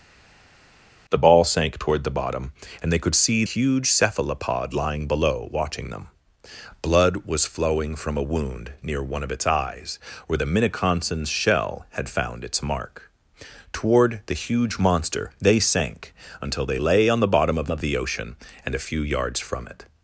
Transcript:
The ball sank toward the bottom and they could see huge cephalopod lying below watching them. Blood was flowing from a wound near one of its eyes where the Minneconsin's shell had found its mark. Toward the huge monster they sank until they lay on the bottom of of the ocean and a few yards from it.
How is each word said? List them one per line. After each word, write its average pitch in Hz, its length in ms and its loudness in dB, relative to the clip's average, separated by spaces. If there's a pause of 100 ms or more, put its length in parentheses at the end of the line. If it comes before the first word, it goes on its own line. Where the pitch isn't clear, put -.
(1080)
The - 80 4
ball 82 280 10
sank 78 320 0
toward 76 260 0
the 71 60 -2
bottom 65 420 -4 (300)
and 82 100 0
they 85 60 4
could 82 180 0
see 113 280 2
huge 131 480 0
cephalopod 69 840 -2
lying 76 340 -2
below 71 460 0
watching 73 380 -6
them. 50 180 -12 (720)
Blood 90 460 4
was 80 180 0
flowing 78 520 -2
from 73 200 -4
a 71 60 0
wound 67 500 -4 (100)
near 71 200 -6
one 71 200 -6
of 65 100 -6
its - 140 -4
eyes 67 520 -2 (280)
where 80 120 0
the 69 80 0
Minneconsin's 87 840 0
shell - 640 0
had 64 160 -6
found 60 360 -6
its - 180 -6
mark. 69 480 -8 (600)
Toward 117 540 4
the 90 80 -2
huge 120 440 -2
monster 90 600 0
they 107 200 6
sank - 560 -2 (260)
until 69 240 -4
they 65 160 -2
lay 95 320 4
on 117 100 2
the 107 80 2
bottom 80 300 4
of 78 120 -2
of 78 120 -4
the 71 160 -2
ocean 60 380 -6 (300)
and - 80 -4
a 64 60 -4
few 80 220 -4
yards 65 380 -4
from 60 280 -8
it. - 180 -20 (200)